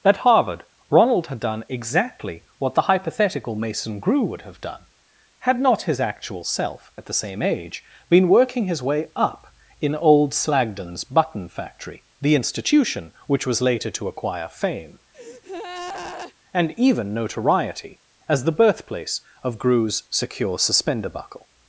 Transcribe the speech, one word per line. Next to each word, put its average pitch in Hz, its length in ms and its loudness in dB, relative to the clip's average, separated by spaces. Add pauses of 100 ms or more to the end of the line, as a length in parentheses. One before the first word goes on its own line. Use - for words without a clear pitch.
At 196 140 6
Harvard, 139 460 2 (260)
Ronald 202 380 6
had 131 120 -8
done 110 300 -4
exactly 120 760 -4 (140)
what 160 160 -2
the 156 100 2
hypothetical 185 720 -2
Mason 107 440 -6
Grew 262 220 2
would 139 200 -4
have 90 200 -16
done, - 260 -12 (520)
had 247 200 0
not 262 240 2
his 135 160 0
actual 104 440 -6
self, - 540 -6
at - 80 -18
the - 80 -8
same 101 280 -4
age, 123 420 -4 (260)
been 180 200 8
working 240 360 4
his 170 160 -4
way 147 340 -2
up - 320 -2 (320)
in 147 160 0
old 151 380 6
Slagden's 101 680 -2
button 127 460 -2
factory - 540 -12 (160)
the 147 160 4
institution 120 800 0 (140)
which 139 180 0
was 123 160 0
later 123 280 0
to 104 160 -6
acquire 90 440 -6
fame, 165 500 -6 (1500)
and 170 240 0
even 160 340 2
notoriety, 117 880 -2 (280)
as 139 160 0
the 160 80 2
birthplace 151 680 0 (200)
of 117 160 -4
Grew's 117 540 2
Secure 98 480 -4
Suspender 110 500 0
Buckle. - 400 -14 (200)